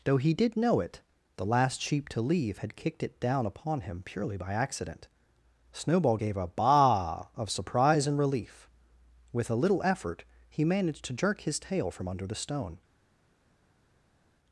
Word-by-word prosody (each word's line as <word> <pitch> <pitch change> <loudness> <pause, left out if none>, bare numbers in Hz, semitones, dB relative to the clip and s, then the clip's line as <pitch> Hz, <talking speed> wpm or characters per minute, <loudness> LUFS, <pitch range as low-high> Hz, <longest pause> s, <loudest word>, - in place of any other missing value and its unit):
Though 135 -1 +4
he 160 +5 +3
did 230 +5 +1
know 230 +1 +4
it, - - -6 0.4
the - - -5
last 125 +4 +2
sheep 145 -3 -1
to 115 - -3
leave 115 - 0
had 105 +1 -9
kicked 160 0 -5
it - - -6
down 125 -1 +1
upon 155 +7 -4
him 90 +2 -10
purely 100 0 -6
by 95 +2 -7
accident. 135 +5 -4 0.6
Snowball 145 -9 +3
gave 105 -2 -3
a 90 -3 -3
baa 100 - +4
of - - -5
surprise 145 +3 +3
and 145 -1 +1
relief. 135 -5 -2 0.6
With 120 -2 -2
a 115 - +1
little 185 - +3
effort 180 - -1 0.3
he 155 - -1
managed 175 -2 0
to 130 - -6
jerk 190 - 0
his 155 -4 -2
tail 185 -5 -2
from 90 - -9
under 95 +1 -7
the 110 - -6
stone. 110 - -5
135 Hz, 170 wpm, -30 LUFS, 105-160 Hz, 0.6 s, Though